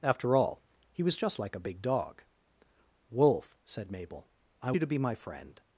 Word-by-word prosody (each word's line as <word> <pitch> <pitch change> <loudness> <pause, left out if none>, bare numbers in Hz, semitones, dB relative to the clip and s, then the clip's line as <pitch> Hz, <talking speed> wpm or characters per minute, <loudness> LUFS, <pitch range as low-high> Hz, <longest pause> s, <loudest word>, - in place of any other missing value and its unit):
After 130 -1 +3
all, 130 - +3 0.3
he 175 - -3
was 175 -2 +5
just 210 +3 0
like 100 -1 -5
a - - -8
big 95 0 -9
dog. 130 +3 -2 0.9
"Wolf," - - +4
said 105 -3 -3
Mabel, 90 -3 -12 0.3
"I 125 - -2
you 185 - +3
to 160 - +1
be 150 -1 -1
my 125 -4 0
friend 70 -11 -14
125 Hz, 185 wpm, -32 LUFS, 100-140 Hz, 0.9 s, was